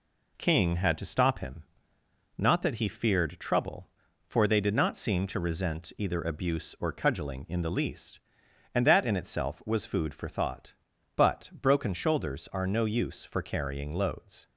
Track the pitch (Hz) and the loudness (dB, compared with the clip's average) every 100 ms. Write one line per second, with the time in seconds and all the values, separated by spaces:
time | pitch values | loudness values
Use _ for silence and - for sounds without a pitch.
0 | _ _ _ - - 151 87 85 92 80 | _ _ _ -4 2 4 4 4 2 2
1 | 98 - 131 - 71 69 - _ _ _ | -2 2 2 2 -8 -10 -18 _ _ _
2 | _ _ _ - 104 165 165 117 104 - | _ _ _ 0 2 4 0 0 -2 0
3 | 113 95 80 85 - - - - - _ | 2 2 2 -4 0 0 0 -10 -14 _
4 | _ _ _ 117 104 107 101 110 185 - | _ _ _ 2 4 4 4 2 0 0
5 | - 90 101 98 85 82 90 80 - - | 0 0 0 0 -2 0 -2 -2 -8 -6
6 | 98 87 82 78 87 82 - - 85 - | -2 0 -2 -2 -2 -2 -4 -4 -4 0
7 | 151 101 71 65 - 87 82 104 151 - | -2 0 -6 -8 -4 -2 0 -2 -4 -6
8 | - - _ _ _ _ _ 123 127 185 | -12 -12 _ _ _ _ _ 0 4 4
9 | 165 98 82 - 67 - - 110 - 95 | 2 -2 0 -2 -2 -4 -2 -2 0 -2
10 | 78 - 80 - 76 65 - _ _ _ | -2 -4 -8 -2 -2 -4 -16 _ _ _
11 | _ - 107 - - 175 131 139 107 90 | _ 2 4 2 -14 -2 2 2 2 0
12 | 160 156 85 69 - 95 92 107 113 113 | 0 0 -2 -6 -6 -2 0 0 0 0
13 | 73 - - 95 - 85 69 69 71 82 | -2 -4 -4 -4 -2 -4 -2 -4 -4 -2
14 | 95 - - - - | -2 -2 -12 -18 -18